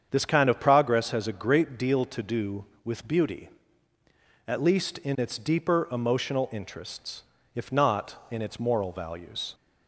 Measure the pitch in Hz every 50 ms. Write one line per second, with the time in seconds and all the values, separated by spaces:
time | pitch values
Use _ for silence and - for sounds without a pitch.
0 | _ _ - 135 - - - 151 139 127 117 - - 143 139 147 143 123 120 117
1 | 113 - - 113 101 113 101 92 - 113 139 160 160 143 131 107 127 127 139 131
2 | 127 - - - 107 95 117 117 104 101 101 101 - - _ _ _ 113 113 -
3 | - 107 151 175 165 131 92 - - - - _ _ _ _ _ _ _ _ _
4 | _ _ _ _ _ _ _ _ _ - 120 113 135 170 190 190 - - - -
5 | - 143 139 135 120 - - - 107 156 160 165 165 - 170 170 165 - 127 120
6 | 120 120 123 131 - - 139 131 131 - - 107 92 - - 82 87 - - -
7 | _ - - - _ _ _ _ _ _ _ 120 - - 131 143 143 127 104 101
8 | - - - - - - 120 113 110 104 - - 117 120 120 107 98 92 85 92
9 | 85 80 85 87 87 - - - - - - _ _ _ _ _ _